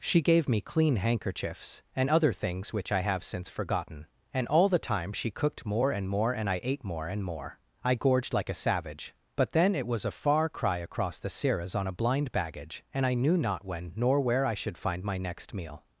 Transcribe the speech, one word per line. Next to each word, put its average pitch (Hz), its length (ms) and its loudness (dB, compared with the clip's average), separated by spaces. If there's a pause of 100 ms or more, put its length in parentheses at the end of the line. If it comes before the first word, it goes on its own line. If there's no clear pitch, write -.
She - 160 4
gave 165 300 4
me 110 120 4
clean 160 340 2
handkerchiefs 98 880 -2 (120)
and 135 140 0
other 156 240 4
things 92 400 -4
which 101 180 -2
I 98 100 2
have 95 220 0
since - 260 -6
forgotten. 85 580 -4 (260)
And 131 140 -2
all 175 200 4
the 185 120 2
time 95 340 -2
she - 160 -2
cooked - 360 -2
more 113 260 0
and 98 180 -2
more 107 240 0
and 104 160 -2
I 92 140 -2
ate 135 200 -2
more 82 240 -2
and 101 160 -2
more. 78 360 -6 (240)
I 127 100 2
gorged 127 400 2
like 113 160 0
a - 120 -4
savage; 80 520 -2 (220)
but 131 160 2
then 185 240 4
it 131 100 -4
was 117 180 -2
a 104 140 -2
far 156 320 2
cry 90 300 0
across 90 400 -4
the 98 100 -6
Sierras 92 460 0
on 98 100 0
a 92 140 -4
blind 127 320 2
baggage, 80 600 -4
and 135 140 0
I 127 80 2
knew 135 240 4
not 107 260 0
when 87 320 -4
nor 123 260 2
where 127 220 2
I 117 120 0
should - 220 -4
find 90 260 0
my 98 160 -2
next 92 340 -6
meal. 80 300 -6 (160)